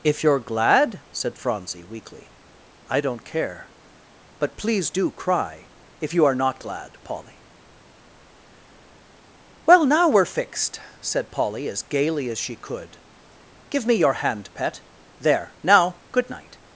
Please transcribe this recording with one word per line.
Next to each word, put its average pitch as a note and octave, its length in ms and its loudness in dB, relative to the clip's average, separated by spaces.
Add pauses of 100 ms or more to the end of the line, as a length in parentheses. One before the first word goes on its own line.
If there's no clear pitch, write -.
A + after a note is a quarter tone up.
"If D3+ 200 0
you're D3 160 4
glad," C#3 720 2
said - 260 -6
Phronsie F#2+ 460 -6
weakly, - 500 -16 (560)
"I C3+ 120 0
don't B2+ 220 -6
care. G#2 480 -6 (680)
But - 180 -4
please G#3 320 -2
do F#3 220 -2
cry F#2+ 580 -4 (300)
if D#3 140 -6
you E3 120 6
are C#3 80 4
not C3 260 -2
glad, F2 440 -12
Polly." D#2+ 400 -12 (2250)
"Well, E4 180 8
now D#4 240 4
we're G3+ 160 6
fixed," - 540 -6 (220)
said - 300 -4
Polly A#2+ 360 -2
as G2+ 160 -8
gaily C#3+ 460 -2
as A2 100 -6
she - 160 -8
could. F#2+ 420 -10 (720)
"Give B3+ 160 -2
me A#3+ 80 4
your D#3+ 200 4
hand, A#2 420 -4
Pet. - 260 -6 (380)
There, B2 420 0
now, F3+ 380 4 (120)
good G3+ 200 0
night." - 260 -18 (180)